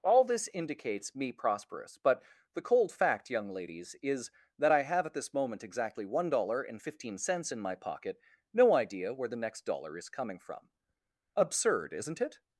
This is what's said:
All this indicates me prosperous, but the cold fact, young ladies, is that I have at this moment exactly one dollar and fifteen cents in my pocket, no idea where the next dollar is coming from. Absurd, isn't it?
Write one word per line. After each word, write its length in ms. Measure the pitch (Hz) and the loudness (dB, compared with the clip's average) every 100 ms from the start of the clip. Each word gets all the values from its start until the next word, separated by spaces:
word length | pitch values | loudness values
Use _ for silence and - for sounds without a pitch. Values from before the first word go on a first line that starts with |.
All 200 | 180 247 | 8 6
this 260 | 247 233 - | 6 0 -2
indicates 600 | 185 160 147 123 101 - | -6 -6 -4 -4 -4 -6
me 160 | 135 131 | -6 -6
prosperous, 640 | - 117 104 - - - - | -2 0 -2 -4 -14 -14 0
but 260 | 135 123 - _ _ | 2 2 -2 _ _
the 80 | 170 | -12
cold 300 | - 247 196 | 2 4 4
fact, 380 | - 175 110 - | 2 2 2 -2
young 200 | 117 101 | -4 -2
ladies, 460 | 95 87 85 87 - | -6 -8 -10 -12 -6
is 300 | 139 135 117 _ _ - | -2 -2 -4 _ _ 0
that 160 | 147 | 4
I 100 | 151 | 4
have 220 | 139 175 156 | 4 -2 -2
at 80 | |
this 200 | 143 - | -6 -4
moment 300 | 139 131 107 | -2 -2 -4
exactly 420 | 110 120 110 - 98 | -8 -4 -4 -6 -4
one 240 | 135 175 | -2 2
dollar 320 | 131 98 123 | 2 2 -2
and 200 | - 113 | -4 -10
fifteen 380 | - - 123 98 | -10 -10 -10 -6
cents 340 | - 175 - | -4 -2 -4
in 100 | 120 | -6
my 160 | 95 92 | -6 -6
pocket, 420 | 95 71 - - _ _ _ | -8 -8 -8 -10 _ _ _
no 200 | 220 247 | 6 8
idea 400 | 156 104 98 92 | 8 2 -4 -4
where 140 | 131 120 | -2 -4
the 80 | 117 | -2
next 300 | 113 - - | -4 -6 -4
dollar 320 | 76 76 82 | -4 -4 -10
is 120 | - | -10
coming 280 | - 117 90 | -8 -8 -8
from. 320 | - 78 _ _ _ _ _ _ _ - | -12 -14 _ _ _ _ _ _ _ 0
Absurd, 560 | 185 - 233 120 76 | 0 2 2 0 -2
isn't 300 | 80 147 160 | -8 -8 -4
it? 180 | 285 - _ | -6 -6 _